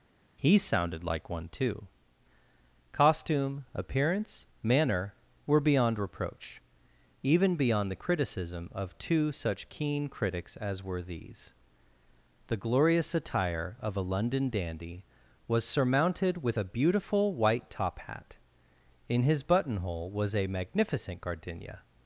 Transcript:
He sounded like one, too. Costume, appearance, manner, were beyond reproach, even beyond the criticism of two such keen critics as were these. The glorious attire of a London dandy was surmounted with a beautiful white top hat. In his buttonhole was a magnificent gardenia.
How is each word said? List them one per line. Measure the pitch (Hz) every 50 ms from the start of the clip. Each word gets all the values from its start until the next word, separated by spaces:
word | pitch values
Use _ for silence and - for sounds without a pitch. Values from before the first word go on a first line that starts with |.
| _ _ _ _ _ _ _ -
He | - 143 202
sounded | 202 - - - 92 87 85 82 80 85
like | 85 82 82 _ -
one, | - 82 82 82
too. | - - 135 120 92 - - - _ _ _ _ _ _ _ _ _ _ _ _ _ _ _ _ _ _ _ _ -
Costume, | - 147 151 156 - - - 156 139 139 135 139 143 131 _ -
appearance, | - 92 - - 135 139 156 180 208 214 - - - - _ _ _ -
manner, | 110 123 143 156 131 101 90 95 101 - _ _ _ _ _ _
were | - 147 151
beyond | 143 151 143 135 120 117 113 104
reproach, | 101 92 - - 95 - - - - - - - _ _ _ _ _ _ _ _ _ _ _ _
even | - 135 151 175 190 190 180
beyond | 147 139 120 110 104 101 98
the | 95
criticism | - - - 175 151 135 - - 98 90 85 87 85 87 - -
of | 101 98 90 - _
two | - - 165 160 151 151 143
such | - - 113 101 - -
keen | - - - 151 147 147 143 147
critics | 139 - - 117 95 85 87 - - -
as | - 110 101 98 92
were | 95 95 92 90
these. | 87 92 87 78 - - 104 - - - _ _ _ _ _ _ _ _ _ _ _ _ _ _ _ _ _ _ _
The | - 117
glorious | 101 - 113 120 131 151 165 165 170 160 - -
attire | - - - - 110 92 87 85 82 85 90 110 -
of | 120 110 95
a | 101
London | 92 92 95 98 107 120 127 135 135 131
dandy | 113 101 87 82 82 78 85 85 85 92 - _ _ _ _ _ _ _ _ -
was | 117 117 -
surmounted | - - 147 135 127 131 139 156 180 180 - 196 185 180 175
with | 139 120 110
a | 117 98
beautiful | 92 - 113 135 170 185 202 - - - 202 208 208 180
white | 123 110 107 113 123 - -
top | - - 101 87 - -
hat. | - - - - - _ - - _ _ _ _ _ _ _ _ _ - _ _ _ -
In | 120 123 123
his | 143 156 143 -
buttonhole | - 175 190 - 147 110 98 90 90 85 82 85 95
was | 101 104 104 101 104
a | 104 98
magnificent | 95 95 92 92 - - - 110 - - 123 - - 87 87
gardenia. | - 87 85 82 - 87 85 90 - - - 87 _ _ _ _ _